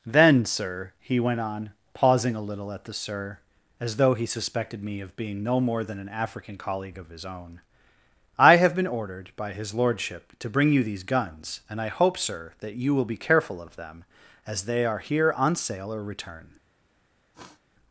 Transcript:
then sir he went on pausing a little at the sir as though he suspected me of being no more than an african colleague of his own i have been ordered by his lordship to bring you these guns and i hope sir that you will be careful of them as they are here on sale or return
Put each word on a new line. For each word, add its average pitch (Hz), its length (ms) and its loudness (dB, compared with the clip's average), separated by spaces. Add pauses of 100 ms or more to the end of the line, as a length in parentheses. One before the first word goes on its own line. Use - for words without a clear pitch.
then 139 400 8
sir 92 560 -6
he 123 180 0
went 120 220 0
on 107 320 -6 (200)
pausing 123 440 4
a 107 80 -6
little 101 260 -8
at 98 140 -10
the 110 80 -12
sir 101 480 -8 (400)
as 113 160 -4
though 131 180 6
he 113 120 -2
suspected 110 540 -6
me 101 200 -8
of 92 160 -14
being 104 260 -6
no 123 160 2
more 113 240 0
than 107 160 -6
an 98 100 -10
african 107 480 -8
colleague 95 420 -6
of 82 100 -16
his 85 160 -14
own 87 360 -12 (760)
i 160 200 10
have 175 180 4
been 185 100 -2
ordered 95 480 -8
by 104 160 -6
his 104 240 -8
lordship 113 640 -2
to 120 100 -8
bring 139 220 4
you 135 140 4
these 101 180 -6
guns 92 680 -4
and 107 120 -6
i 110 80 -4
hope 180 280 2
sir 82 440 -8
that 110 160 -10
you 135 180 0
will 127 120 2
be 110 100 -4
careful 107 440 2
of 85 140 -16
them 82 300 -14 (420)
as 101 200 -6
they 120 180 0
are 110 140 0
here 156 340 0
on 156 240 2
sale 98 360 -6
or 107 120 -6
return 82 460 -12 (1400)